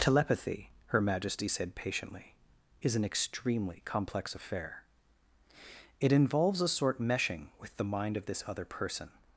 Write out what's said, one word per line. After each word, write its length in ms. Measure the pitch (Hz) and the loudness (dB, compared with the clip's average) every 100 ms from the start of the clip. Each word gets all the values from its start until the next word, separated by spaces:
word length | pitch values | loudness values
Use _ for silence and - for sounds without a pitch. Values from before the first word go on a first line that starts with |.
"Telepathy," 680 | - 135 143 113 - 101 - - - | 6 4 4 0 0 -6 -10 -20 0
Her 120 | 110 | 2
Majesty 480 | 101 92 101 - 104 | 4 2 -2 -2 -4
said 280 | - 90 | -2 -4
patiently, 600 | - 98 - - 95 - _ _ - _ - | -4 -6 -6 -8 -14 -18 _ _ -20 _ -4
"is 160 | 135 113 | 0 2
an 80 | |
extremely 800 | 101 - - - 127 117 98 85 | 0 -2 -4 -2 0 0 -2 -6
complex 500 | - 107 98 101 - | -4 -4 -2 -4 -6
affair. 500 | - - 95 78 - _ _ _ _ _ _ _ - - - - _ | -12 -6 -6 -6 -12 _ _ _ _ _ _ _ -20 -20 -20 -20 _
It 120 | 135 | 6
involves 500 | 139 135 147 180 190 | 6 6 4 2 2
a 60 | 175 | 0
sort 320 | - 135 131 | 2 0 0
meshing 480 | 117 123 - 82 73 - | 0 0 0 -4 -12 -16
with 180 | 104 - | -16 -4
the 60 | |
mind 320 | 101 101 104 104 | -2 0 -2 -2
of 100 | 98 | -4
this 180 | 95 - | -6 -6
other 180 | 95 | -8
person. 460 | 90 - 95 - - - _ | -8 -4 -4 -4 -10 -16 _